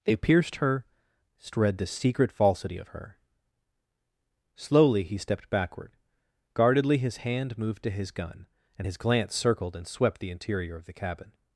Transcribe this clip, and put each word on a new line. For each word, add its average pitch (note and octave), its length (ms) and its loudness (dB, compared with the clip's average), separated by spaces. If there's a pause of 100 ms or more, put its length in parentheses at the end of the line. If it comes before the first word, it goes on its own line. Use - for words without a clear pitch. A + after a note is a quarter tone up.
They A2+ 100 4
pierced E3 420 2
her C3+ 280 -2 (720)
read G#2 200 4
the F#2+ 100 -4
secret B2+ 440 0
falsity F#2+ 460 2
of E2+ 120 -14
her. - 320 -16 (1400)
Slowly C#3 480 4
he F#2 140 -6
stepped - 320 -4
backward, - 440 -4 (600)
guardedly C3+ 440 4
his B2 200 -4
hand B2 400 -6
moved A2 260 -6
to A2 80 -4
his G2 200 -6
gun, F2+ 360 -10 (300)
and F#2 100 -6
his F2+ 120 -6
glance A#2 380 0
circled F#2 400 0
and F2+ 120 -14
swept - 320 -2
the F#2 120 -8
interior F2+ 440 -6
of E2 120 -14
the F2+ 60 -16
cabin. F2+ 400 -10 (240)